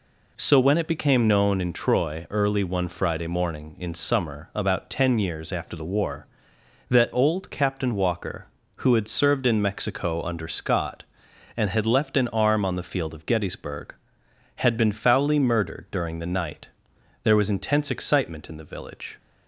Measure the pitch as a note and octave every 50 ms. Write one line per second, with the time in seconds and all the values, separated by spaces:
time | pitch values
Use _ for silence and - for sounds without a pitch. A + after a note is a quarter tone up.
0 | _ _ _ _ _ _ _ - - - D3 C3+ B2 C3+ D3 E3+ D#3+ - C3+ -
1 | - D3 C3+ A#2+ A2+ A2 G#2 G2+ G2+ G2+ G2 F#2+ F2+ F2 E2+ - - - A#2+ G2
2 | E2+ D#2 D#2 E2 E2 - - G#2 G2+ G#2 G#2 G#2 G2 F2 F2+ F2+ F2+ F2 - -
3 | F#2+ F2 E2 D#2+ E2 E2 F2 F2 F2+ F2 D#2+ D2+ D2+ D#2 D#2 - E2 F2 E2 -
4 | - - A#2 G#2+ F2 D2+ C#2+ C#2+ D2+ - _ G#2+ F#2+ F#2+ F#2 - - _ - -
5 | C3+ C3 B2 A2 G2+ F2+ E2 D#2 D#2+ - F#2 E2+ D#2+ - - D#2 D#2 E2+ F#2+ G#2
6 | G2 D2+ C#2 C#2+ - _ _ _ _ _ _ _ _ _ _ _ _ _ B2 A#2+
7 | A#2 - - B2 C3 D3+ E3 F#3+ - - - - C#3+ C3+ - - - B2 A2+ G2
8 | F#2+ F2+ E2+ - - E2 E2 F2 - - _ _ _ _ _ - - C3 A#2+ A2+
9 | G#2 - - - D3 C#3+ D3 C#3 C3 B2 A2+ G#2+ G#2 G2+ F#2+ - - A2 - -
10 | - F2 E2 E2+ - F2 F2 E2 E2 D#2+ - - - - B2+ G2 D#2 C#2 - _
11 | - _ _ _ _ _ _ - - - - - A2 G2 F#2 A2 G#2 A2+ A#2 C3+
12 | D3+ - - C#3 B2+ A2+ - A2+ G#2+ G#2+ G#2+ G#2+ G2+ F#2+ F2+ F2+ F2 - - F#2
13 | E2 D#2 D#2 D#2 - - A#2 A2 G#2 F2+ - - - D2 D2 C#2+ D2 - - _
14 | _ _ _ _ _ _ _ _ _ _ _ - - B2 A#2 A2+ A2+ G#2+ G#2 -
15 | - B2 B2 C3+ C#3+ D3 D3+ D3 C#3 A#2+ A#2 A2 G2 - - - F2 _ - F#2
16 | E2+ E2 E2 E2 E2 F2 F2+ F#2+ E2+ D2+ D2 - - - _ _ _ _ _ _
17 | _ _ _ _ _ A2 G#2+ G#2+ G#2 G2 G2+ F#2 - - C#3+ D3+ C#3+ - B2 -
18 | - - D3+ C#3 A2+ F2 E2 D#2 - - D#2 D#2 D#2 D#2+ D#2+ D#2 C#2 - - _
19 | - - - - _ _ _ _ _